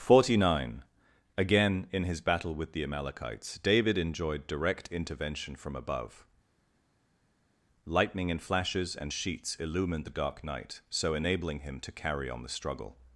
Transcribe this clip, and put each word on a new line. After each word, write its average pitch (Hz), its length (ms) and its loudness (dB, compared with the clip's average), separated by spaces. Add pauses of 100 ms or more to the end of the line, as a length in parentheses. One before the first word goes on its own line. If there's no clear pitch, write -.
Forty 123 400 8
nine, 67 400 0 (540)
Again, 98 540 4
in 92 140 0
his 85 160 -4
battle 85 340 0
with 78 160 -6
the 78 120 -4
Amalekites, 69 760 -8
David 107 380 4
enjoyed 78 500 -2
direct 78 460 -2
intervention 76 640 -6
from 71 180 -10
above. 64 500 -8 (1600)
Lightning 90 440 0
in 82 100 0
flashes 92 560 -2
and 73 180 -6
sheets - 460 -6
illumined 82 500 -2
the 69 60 -10
dark 71 340 -4
night, 71 460 -8
so 82 240 -2
enabling 82 460 0
him 69 220 -10
to - 100 -12
carry 71 360 -4
on 60 140 -8
the 60 80 -14
struggle. 55 480 -8 (180)